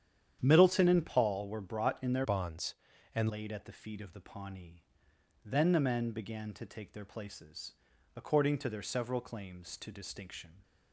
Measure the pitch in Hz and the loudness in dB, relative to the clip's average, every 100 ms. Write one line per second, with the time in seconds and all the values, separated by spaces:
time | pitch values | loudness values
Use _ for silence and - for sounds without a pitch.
0 | _ _ _ _ 131 160 185 - 180 180 | _ _ _ _ 8 10 10 8 6 6
1 | 165 - 110 98 101 107 98 110 117 - | 4 2 2 0 -4 -6 -6 0 0 0
2 | 127 127 131 101 87 82 - - _ - | -2 0 0 0 -2 -6 -10 -12 _ -20
3 | _ 113 110 107 107 104 - - 110 104 | _ -2 -2 -2 -6 -8 -10 -14 -12 -10
4 | 104 101 - 104 98 95 87 85 _ _ | -12 -14 -14 -12 -10 -10 -14 -20 _ _
5 | _ _ _ _ 104 131 165 175 135 120 | _ _ _ _ -4 2 4 4 2 0
6 | 117 110 104 110 107 98 110 - 101 107 | -2 -4 -8 -8 -8 -8 -10 -10 -10 -12
7 | 101 117 104 - 78 76 - _ _ _ | -10 -10 -10 -12 -16 -14 -14 _ _ _
8 | _ - - 151 143 143 123 104 - 127 | _ -16 2 2 4 0 -2 -4 -4 -4
9 | 117 127 - 110 95 90 87 - - 101 | -2 -4 -4 -10 -8 -12 -14 -14 -12 -12
10 | 95 - 92 - 82 90 _ _ _ | -12 -12 -12 -14 -16 -20 _ _ _